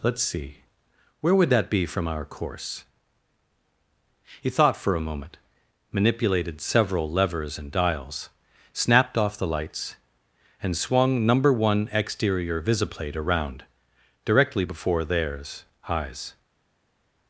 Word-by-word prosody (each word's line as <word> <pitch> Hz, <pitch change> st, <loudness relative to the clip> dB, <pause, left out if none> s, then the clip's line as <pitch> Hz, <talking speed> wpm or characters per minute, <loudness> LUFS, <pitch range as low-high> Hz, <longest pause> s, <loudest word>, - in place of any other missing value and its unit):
Let's -, -, +1 dB
see 70 Hz, 0 st, -4 dB, 0.6 s
where 175 Hz, +5 st, +4 dB
would 180 Hz, -7 st, +5 dB
that 120 Hz, -4 st, +4 dB
be 95 Hz, -4 st, +1 dB
from 85 Hz, +1 st, -4 dB
our 80 Hz, -2 st, -4 dB
course?" -, -, -8 dB, 1.6 s
He -, -, -1 dB
thought -, -, +5 dB
for 95 Hz, -, -1 dB
a 80 Hz, -, -2 dB
moment, 80 Hz, 0 st, -8 dB, 0.5 s
manipulated 100 Hz, -7 st, +1 dB
several 95 Hz, -9 st, +1 dB
levers 85 Hz, -6 st, -1 dB
and 70 Hz, -2 st, -11 dB
dials, 75 Hz, -5 st, -2 dB, 0.4 s
snapped 125 Hz, 0 st, +4 dB
off 105 Hz, -1 st, 0 dB
the 95 Hz, -, -2 dB
lights, 80 Hz, 0 st, -5 dB, 0.7 s
and 90 Hz, -4 st, -2 dB
swung 130 Hz, +2 st, +3 dB
number 130 Hz, +5 st, +5 dB
one 110 Hz, -3 st, +2 dB
exterior 95 Hz, -6 st, -1 dB
visiplate 100 Hz, -8 st, -2 dB
around, 75 Hz, -4 st, -2 dB, 0.6 s
directly 130 Hz, -3 st, +4 dB
before 85 Hz, -1 st, -2 dB
theirs 75 Hz, -4 st, -3 dB, 0.2 s
eyes. -, -, -5 dB
90 Hz, 120 wpm, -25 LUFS, 80-110 Hz, 1.6 s, would